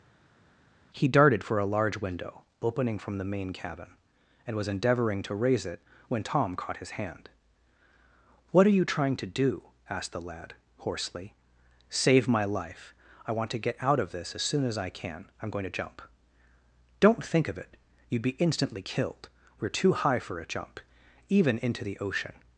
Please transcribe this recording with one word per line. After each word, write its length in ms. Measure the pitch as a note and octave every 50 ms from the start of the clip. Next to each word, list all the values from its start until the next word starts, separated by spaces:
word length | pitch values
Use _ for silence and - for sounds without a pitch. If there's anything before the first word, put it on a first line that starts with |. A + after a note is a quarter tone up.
| _ _ _ _ _ _ _ _ _ _ _ _ _ _ _ _ _ _ -
He 140 | - D3+
darted 360 | C3+ B2 C#3+ D3 D3+ A#2+ F#2+ -
for 140 | - A2+
a 80 | G#2 G2+
large 320 | G2 G#2 G#2 A2 G#2+ F#2
window, 460 | G#2+ G2+ F#2+ F2+ E2 - - - - _ _ _ _
opening 380 | - A#2 G#2+ D3 C3 A#2 A2 F#2+
from 180 | - - G2+
the 80 | G2 F#2
main 260 | G2 G2+ G2+ F#2+ F#2
cabin, 460 | F2+ - - F2 E2 E2+ E2+ - - _ _ _ _ _ _ _ _ _ _
and 100 | - A2
was 120 | G#2+ G2+
endeavoring 560 | G2+ G2+ F#2+ F#2+ B2 B2 A#2+ A#2+ A2 G2+ G2 G2+
to 120 | - G#2+
raise 300 | G2+ A#2+ C3 C3 G#2+ -
it 160 | F#2 F2 - _ _ - - -
when 160 | _ B2+ A2 G2+
Tom 320 | - - D3 B2 F#2 F2+
caught 220 | - - - F2
his 140 | - - -
hand. 400 | - - G#2+ F2 - - - - _ _ _ _ _ _ _ _ _ _ _ _ _ _ _ _ _ _ _ _ _ _ _ _
"What 160 | - F3 G3
are 100 | G#3+ G3+
you 80 | F#3+ F3
trying 320 | - - D#3 C#3 C3+ C3
to 100 | - -
do," 360 | F#2+ - - C3+ C3+ G2 - - - _ _ _ -
asked 220 | G2+ F2+ - -
the 100 | - F2+
lad, 320 | E2+ F2 E2 E2 - - - _ _ _ _
hoarsely. 560 | - - A2 F2 - - - - F2 F#2 G#2+ _ _ _ _ _ _ _ _ _ _ _ _
"Save 400 | - - - C#3+ C3 C3 A2+ B2+
my 160 | A#2+ A2 G#2
life! 480 | G2+ G#2 F#2+ E2+ E2 - - - - _ _ _ - - - -
I 60 | -
want 180 | A2 A2 A2+ G#2+
to 140 | - A#2 G2+
get 100 | A#2 - -
out 180 | C3 C3 D3 C3
of 120 | G2+ F2
this 240 | - F2 E2+ - -
as 80 | - -
soon 220 | - - D3 C3+
as 120 | B2 G#2+
I 140 | G#2+ F#2 F#2
can. 400 | - - - A#2+ - E2+ G2+ - _ _
I'm 80 | - G#2+
going 140 | - G2+ F#2+
to 180 | F2+ - -
jump!" 220 | F2 F2 - - - - _ _ _ _ _ _ _ _ _ _ _ _ _ _ _ _ _ _
"Don't 260 | - G#3 A#3 - C#3+
think 220 | - - E3 D3+
of 100 | - E2+
it! 180 | - - _ - _ _ _ _ _ _ _
You'd 120 | A#2+ A#2+
be 160 | A2 B2+ B2+
instantly 460 | - E3+ E3+ D3+ - C#3 - - G2
killed. 480 | F#2+ - - - A#2+ F2+ - _ - - _ _ _ - _ _
We're 80 | A2+ G#2
too 240 | - - - F#3+ E3+
high 260 | - - D3 B2+ A2
for 200 | - - F#2+ E2
a 80 | E2
jump, 340 | - - F#2 - - _ - - _ _ _ - - _ - _ _
even 280 | G3 G3+ F3+ C#3 A2 A#2
into 260 | - B2 A2 - G#2
the 160 | G2+ F#2+ -
ocean." 340 | G#2 G2 F#2+ - - - - - - _ _